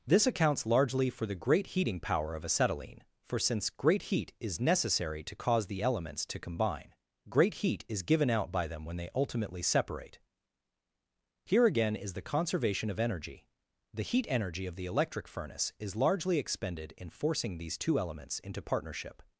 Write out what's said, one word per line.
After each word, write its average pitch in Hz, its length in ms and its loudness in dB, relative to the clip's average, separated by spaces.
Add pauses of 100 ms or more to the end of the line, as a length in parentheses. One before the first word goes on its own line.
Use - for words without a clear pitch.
This 170 200 6
accounts 156 400 2
largely 127 460 4
for - 160 -4
the 98 80 -2
great 143 320 2
heating 123 320 0
power 80 340 0
of 80 100 -4
acetylene, 85 600 -2 (160)
for - 160 -4
since 110 320 0
great 175 340 2
heat 131 360 -2
is 90 200 -4
necessary 98 640 0
to - 120 -10
cause 117 320 0
the 95 160 -4
elements 92 440 -2
to - 120 -8
combine 85 560 -2 (340)
great 156 260 4
heat 156 340 -2
is 113 120 -2
given 151 280 4
out 107 200 0
by 87 160 0
them 78 220 -6
when 85 120 -4
they 87 180 -4
ultimately 107 480 -2
separate. - 560 -2 (1300)
Here 240 180 6
again 113 320 4
is 98 160 -6
the - 80 -6
conservation 127 680 0
of 92 80 -4
energy. 92 500 -4 (440)
The 107 140 -4
heat 240 220 0
energy 95 380 -2
of 87 80 -6
the 90 100 -6
electric 110 420 -2
furnace - 520 -6
is 101 180 -6
largely 170 400 2
expended 87 640 -4
in 90 100 -10
forcing 123 480 -2
these 80 220 -8
two 156 200 0
elements 80 420 -4
into 98 220 -8
partnership. - 600 -6 (180)